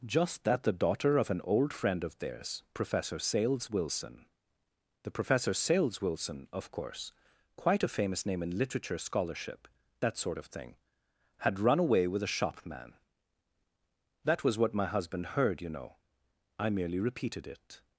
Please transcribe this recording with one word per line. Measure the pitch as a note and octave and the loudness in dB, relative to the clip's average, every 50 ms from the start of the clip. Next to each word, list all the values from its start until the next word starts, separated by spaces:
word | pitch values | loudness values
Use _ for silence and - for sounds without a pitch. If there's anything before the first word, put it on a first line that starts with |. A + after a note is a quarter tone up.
| - | -8
Just | A2+ G2+ D#3 F3 E3+ - - _ | 0 2 2 2 2 -2 -2 _
that | A2 B2 B2 - | 2 2 4 2
the | A2 | 0
daughter | F#2 F2 - E2+ - - - C#3+ D3 | 2 4 2 2 2 4 2 4 4
of | C#3 A2+ - | 4 4 2
an | G2 F2+ | 0 -2
old | - - G2+ A#2 C#3 D3+ - | 2 2 4 4 4 2 -2
friend | - - G#2 F#2 F2 E2+ | 0 0 0 2 2 -2
of | E2 - _ | -4 -4 _
theirs, | - C2+ A#1+ A1+ - - - - _ _ _ | -6 -6 -6 -8 -10 -10 -10 -12 _ _ _
Professor | - G#2+ - - F#2 - - F2 D#2+ | -6 -2 0 0 -2 0 -2 -6 -4
Sales | - - - G#2+ G#2+ B2 C3+ B2 - - | -4 0 2 2 2 2 0 -2 -2 -2
Wilson | G#2+ F#2+ E2+ D2 - - - A1+ A#1+ A#1 - _ _ _ _ _ _ _ _ _ _ _ _ _ _ _ - | -2 -2 0 -2 -4 -6 -8 -10 -14 -20 -20 _ _ _ _ _ _ _ _ _ _ _ _ _ _ _ -12
the | G#2 | -6
Professor | - - G#2 - C3+ B2+ - A2 F#2+ | -4 -4 2 2 2 4 4 0 0
Sales | - - - D#3+ G3 E3+ A#2+ G2 - | 0 2 2 4 4 4 2 0 0
Wilson | G2 F2+ D#2+ D#2+ - - D2+ C#2 C2 _ - | -2 -2 -2 -2 -4 -8 -8 -10 -10 _ -8
of | F#2+ - - | -8 -8 -6
course, | - - D2 A#1+ - - - - _ _ _ _ _ _ _ _ _ | -8 -8 -8 -6 -10 -10 -12 -12 _ _ _ _ _ _ _ _ _
quite | - - E2+ G3+ G3+ | 0 2 2 4 4
a | - - | 0 0
famous | - - G#2 G2 F#2+ - | 0 0 0 0 0 -2
name | - G2+ F#2+ F2+ | -2 -2 -2 -2
in | E2+ F2 F2 G2 | -2 -2 0 -2
literature | C3 C3 - A#2 - - F2+ E2+ | -2 -2 -2 -6 -4 -4 -6 -6
scholarship | - - - G#2+ F#2 E2 D#2 - - - - _ - - _ _ _ _ _ _ | -6 -2 -2 -2 -2 -2 -4 -8 -8 -10 -12 _ -18 -20 _ _ _ _ _ _
that | - A#2 - - | -2 -2 -2 -2
sort | - F#2+ E2 | -4 -4 -4
of | D#2+ - | -4 -8
thing | - - - B1 A#1+ A#1 _ _ _ _ _ _ _ _ _ _ _ _ _ | -10 -12 -12 -12 -12 -16 _ _ _ _ _ _ _ _ _ _ _ _ _
had | - A#2 G2 G2 | 0 0 0 4
run | G#2 A#2 C#3 E3+ | 4 4 6 6
away | F3+ D3 A2+ F#2+ F2+ F2+ | 6 6 6 6 6 4
with | F#2 G2+ G2+ | 0 -2 -2
a | - - | -2 0
shopman! | - - D#2+ - - - E2+ D2+ B1+ A#1+ A#1+ - _ _ _ _ _ _ _ _ _ _ _ _ _ _ _ _ _ _ _ _ _ _ _ _ _ _ | 0 -2 -2 -2 -8 -12 -10 -10 -10 -12 -16 -18 _ _ _ _ _ _ _ _ _ _ _ _ _ _ _ _ _ _ _ _ _ _ _ _ _ _
That | D3 E3 - - | 0 0 4 2
was | C3 A2 | 0 4
what | G#2+ A#2 G#2 - | 4 2 2 2
my | G#2 G2 | 0 0
husband | E2+ - G#2 F2 - - F2+ F2 | 2 0 -2 -2 -2 -6 -6 -6
heard, | - - C#3+ C3+ G#2+ F2+ - | -2 0 2 2 2 0 -2
you | E2+ E2 | -6 -8
know. | D#2 C#2+ B1 A1 - _ _ _ _ _ _ _ _ _ _ _ _ - | -8 -8 -10 -12 -16 _ _ _ _ _ _ _ _ _ _ _ _ -4
I | G#2 A2 | -2 0
merely | G#2 G2 F2 E2+ F2 F#2 | 0 0 0 0 0 0
repeated | G2+ B2 B2+ - - A2+ - - D2 | -2 -2 -2 -4 -6 -6 -6 -8 -10
it." | C#2+ C#2 - _ _ - - _ _ _ | -10 -14 -14 _ _ -20 -20 _ _ _